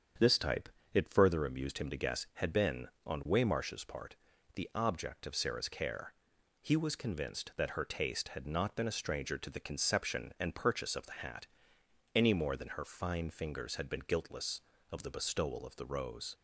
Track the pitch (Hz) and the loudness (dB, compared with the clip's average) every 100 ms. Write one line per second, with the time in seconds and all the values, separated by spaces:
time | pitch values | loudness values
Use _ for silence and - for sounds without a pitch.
0 | _ - 117 - 76 60 - _ _ 101 | _ 6 6 6 2 -2 -4 _ _ 2
1 | - - 95 82 71 65 67 - - 69 | 4 8 8 8 0 -2 -4 -2 -4 -2
2 | 67 60 - - 87 104 95 64 62 _ | -2 -2 -6 -4 0 4 2 0 -8 _
3 | - 76 71 104 117 73 - - - 65 | -6 -4 2 4 6 2 0 -8 -10 -10
4 | - - _ _ _ - - - 113 82 | -10 -16 _ _ _ -6 -4 2 2 2
5 | 65 - - - - 58 - - 67 55 | -6 -6 -6 -2 -2 -2 -6 -2 -2 -2
6 | - _ _ _ _ _ - 156 156 - | -10 _ _ _ _ _ 0 2 2 -4
7 | 123 78 65 - - - 76 - - - | -4 -2 -4 -6 -8 -2 -2 -2 -6 -2
8 | 67 - - - 69 80 101 - 117 - | -2 -2 -6 -8 -2 0 0 0 -2 -2
9 | - 73 65 71 - - - 71 - 104 | -2 -2 -2 -4 -4 -10 -8 -2 2 2
10 | - 64 60 - 90 - 120 - - - | 0 -4 -6 -4 -4 2 0 0 -4 -6
11 | - - 67 58 - _ _ _ _ _ | -8 -10 -8 -10 -14 _ _ _ _ _
12 | _ 113 117 95 73 67 62 - - - | _ 6 6 6 2 0 -4 -8 -8 -4
13 | 90 87 82 - 78 69 - - 76 69 | -2 -2 -4 -4 -6 -4 -6 -6 -4 -6
14 | - 85 - - - - _ _ _ 85 | 0 0 0 -8 -6 -8 _ _ _ -8
15 | 82 - - - 76 60 62 - 65 69 | -6 -6 -4 -2 -2 -4 -10 -10 -6 -4
16 | 64 58 - - | -4 -8 -12 -12